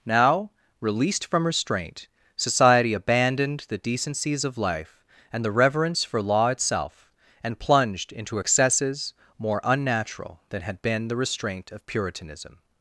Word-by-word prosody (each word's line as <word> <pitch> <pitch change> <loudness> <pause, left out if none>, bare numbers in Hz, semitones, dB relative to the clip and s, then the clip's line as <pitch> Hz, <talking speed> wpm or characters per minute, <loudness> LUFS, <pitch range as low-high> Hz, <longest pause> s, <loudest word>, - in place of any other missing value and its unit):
Now, 125 - +4 0.3
released 115 - -1
from 170 -2 0
restraint, 105 - -3 0.3
society 120 -3 +5
abandoned 130 +6 +1
the 105 - -4
decencies 140 +6 -3
of 135 -3 -5
life 85 -7 -4 0.3
and 115 0 -5
the 105 - -1
reverence 155 +9 +3
for 115 - -3
law 105 +3 +2
itself, 125 0 -2 0.3
and 115 -1 -6
plunged 125 - +2
into 110 -1 -7
excesses 135 +6 +3 0.2
more 110 -2 -3
unnatural 125 -4 -2
than - - -7
had 100 -3 -9
been 115 -1 -2
the 120 - -4
restraint 110 -6 -4
of - - -16
Puritanism. - - -8
120 Hz, 135 wpm, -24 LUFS, 110-140 Hz, 0.3 s, society